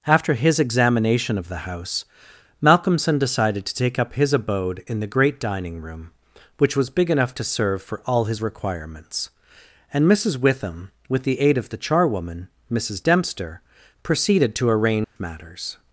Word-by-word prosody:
After 155 0 +5
his 160 +2 +3
examination 120 -3 +2
of 90 -3 -7
the 90 -2 -8
house, 90 +1 -6 0.5
Malcolmson 160 -1 +4
decided 110 -7 0
to - - -3
take 125 0 -1
up 120 0 -2
his 145 +2 +2
abode 95 -7 -2
in 115 -3 -5
the 105 - -5
great 135 +4 +2
dining 90 -6 -6
room, 80 +1 -14 0.5
which 140 0 +2
was 135 -2 +1
big 175 +4 +1
enough 130 -5 +1
to 130 - -6
serve 100 -3 -1
for 110 - -9
all 120 -2 +2
his 110 0 -4
requirements; 85 -7 -6 0.6
and 145 +3 +2
Missus 210 - +3
Witham, 100 -9 -1 0.2
with 130 0 -1
the 130 0 -1
aid 145 -1 +5
of 125 - -4
the - - -9
charwoman, 95 - -1 0.2
Missus 115 -4 -3
Dempster, 100 - 0 0.4
proceeded 190 - +2
to 120 -2 +1
arrange 110 -1 0
matters. 85 -1 -9
115 Hz, 160 wpm, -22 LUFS, 95-140 Hz, 0.6 s, After